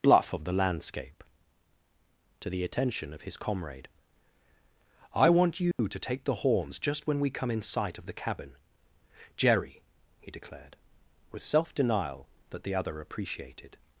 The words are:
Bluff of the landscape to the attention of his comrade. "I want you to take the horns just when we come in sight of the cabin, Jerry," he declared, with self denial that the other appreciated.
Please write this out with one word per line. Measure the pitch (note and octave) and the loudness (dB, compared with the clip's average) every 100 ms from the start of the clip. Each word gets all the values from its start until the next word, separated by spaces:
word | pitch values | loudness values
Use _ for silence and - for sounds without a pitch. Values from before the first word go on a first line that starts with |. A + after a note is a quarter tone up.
Bluff | C#3 G#2+ - | 8 6 6
of | E2+ | -6
the | D2+ | -2
landscape | F#2 F#2+ E2 - - C2+ - - _ _ _ _ _ _ _ _ _ _ _ | 2 2 0 -4 -6 -10 -16 -20 _ _ _ _ _ _ _ _ _ _ _
to | F#2+ | -6
the | F#2 | -2
attention | F2+ - C3 - D2 | -2 0 0 -2 -8
of | D#2 | -10
his | - - | -10 -6
comrade. | - G2 D#2 C2+ - _ _ _ _ _ _ _ _ _ _ _ - | -4 -2 -4 -10 -16 _ _ _ _ _ _ _ _ _ _ _ -8
"I | - C#3+ | 4 6
want | F3 F3+ - | 8 4 2
you | F3 - G#2 | 0 2 -2
to | - | -2
take | - C3 | -4 -2
the | - A#2 | -2 0
horns | C3+ G#2+ D2 - | 2 2 0 -4
just | - D3 | -4 -2
when | - C#3+ | -2 0
we | C#3+ | 0
come | C3+ B2 | 0 -2
in | A2+ | -2
sight | - - G2+ - | -2 -2 -2 -6
of | F2 | -12
the | - | -6
cabin, | - D#2+ C#2+ - _ _ _ _ _ - - | -4 -4 -8 -16 _ _ _ _ _ -20 -20
Jerry," | - B2 G#2+ C#2 - _ _ _ _ | 2 4 4 2 -16 _ _ _ _
he | - | -16
declared, | - - C#2 C2+ - _ - _ _ _ | -14 -14 -16 -18 -20 _ -20 _ _ _
with | - | -6
self | - D3+ E3 | 2 2 0
denial | - B2 G#2+ D2+ C#2 C2 _ _ | 0 2 2 0 -8 -16 _ _
that | - | -10
the | G2 | -2
other | F#2 F2+ D#2 | -2 -2 -6
appreciated. | D2+ - G2 - C2+ - C#2 - _ _ | -8 -8 -6 -8 -12 -16 -20 -20 _ _